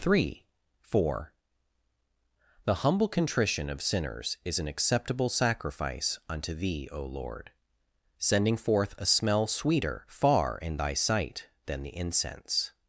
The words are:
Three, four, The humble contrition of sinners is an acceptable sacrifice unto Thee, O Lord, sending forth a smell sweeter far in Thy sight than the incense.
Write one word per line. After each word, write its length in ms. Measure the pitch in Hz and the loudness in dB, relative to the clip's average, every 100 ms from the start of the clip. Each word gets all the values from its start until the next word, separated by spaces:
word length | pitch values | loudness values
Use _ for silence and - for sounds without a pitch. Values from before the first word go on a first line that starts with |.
Three, 460 | 170 196 85 - _ _ _ _ | 6 4 4 -4 _ _ _ _
four, 560 | - 110 78 58 - _ _ _ _ _ _ _ _ _ _ _ _ - | 0 2 2 -2 -8 _ _ _ _ _ _ _ _ _ _ _ _ -6
The 160 | - 95 | -2 2
humble 260 | 135 196 214 | 2 2 2
contrition 640 | - 165 - 107 - 71 | 2 0 2 0 0 -4
of 140 | 71 | -2
sinners 540 | - 98 73 55 - - | -2 0 -2 -6 -8 -6
is 140 | 90 85 | -2 -2
an 100 | 76 | -2
acceptable 640 | - - 120 - 127 123 | 0 2 2 0 -2 0
sacrifice 880 | - 120 113 76 - 71 64 - - - | 2 0 0 -6 -4 -6 -2 -4 -4 -6
unto 280 | 80 80 | -6 -6
Thee, 340 | 78 95 78 67 | -4 -2 -4 -6
O 140 | 76 | -8
Lord, 460 | 67 67 62 - - _ _ _ _ _ _ _ | -6 -6 -8 -10 -14 _ _ _ _ _ _ _
sending 380 | - 104 107 113 | 2 4 4 2
forth 400 | - 104 101 - | 2 2 2 -2
a 80 | 98 | 2
smell 400 | - 113 104 110 | 2 4 2 0
sweeter 600 | - 147 165 76 58 - | 0 0 0 0 -6 -12
far 500 | - - 123 67 55 | 0 4 4 2 -4
in 180 | 82 76 | -6 -2
Thy 160 | 73 | -2
sight 560 | 71 - 110 76 - - _ - | 0 0 0 -2 -8 -16 _ -8
than 160 | 69 | -6
the 120 | 71 | -6
incense. 760 | 85 87 - - - - - - _ | -4 0 0 -2 -8 -4 -4 -4 _